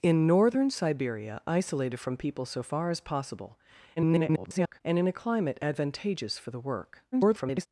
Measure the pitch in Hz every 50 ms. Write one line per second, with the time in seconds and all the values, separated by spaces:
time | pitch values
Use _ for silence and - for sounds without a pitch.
0 | - 170 165 160 160 160 170 190 214 240 233 262 269 277 - - 180 160 151 131
1 | 135 123 113 107 104 110 107 - _ - 165 180 185 - 165 139 131 127 120 123
2 | - 131 127 127 - 147 - - 127 - - 127 123 - 143 151 170 175 170 165
3 | _ - 151 139 135 - 117 - 98 - - _ _ _ - - - _ _ 165
4 | 160 160 165 170 160 156 156 - - - - 185 175 - - - _ 160 170 175
5 | 180 185 180 - - 233 233 226 185 143 123 - - 151 147 139 147 143 135 -
6 | - 202 190 - 120 104 - - - - 123 123 123 139 127 101 - _ - -
7 | _ _ - 254 269 214 220 - - 131 135 190 - _